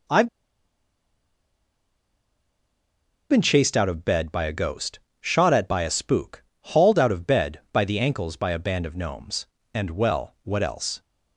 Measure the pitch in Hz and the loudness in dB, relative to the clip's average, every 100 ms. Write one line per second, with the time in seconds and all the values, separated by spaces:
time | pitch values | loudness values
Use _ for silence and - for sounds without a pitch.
0 | _ 160 240 _ _ _ _ _ _ _ | _ 2 2 _ _ _ _ _ _ _
1 | _ _ _ _ _ _ _ _ _ _ | _ _ _ _ _ _ _ _ _ _
2 | _ _ _ _ _ _ _ _ _ _ | _ _ _ _ _ _ _ _ _ _
3 | _ _ _ 262 - 143 131 117 98 82 | _ _ _ 2 6 4 4 2 0 0
4 | 92 85 80 90 78 78 80 - - - | 0 0 0 -4 -4 -4 -6 -6 -10 -12
5 | _ _ - - 180 127 - 92 82 - | _ _ -4 2 4 2 0 -4 -2 -4
6 | - 117 - - _ _ - 151 190 196 | -2 -2 -2 -18 _ _ -2 4 4 4
7 | 127 90 87 127 76 76 _ 117 101 104 | 2 0 0 0 0 -8 _ -2 0 0
8 | 117 - 85 - 92 85 98 92 80 87 | -2 -2 -6 -4 -4 -2 -2 -4 -4 -6
9 | 82 60 - - - _ _ 113 95 82 | -8 -8 -10 -10 -10 _ _ -6 -4 -2
10 | 113 76 62 _ - 101 85 - - - | 0 0 -6 _ -6 -2 -2 -4 -10 -10
11 | _ _ _ | _ _ _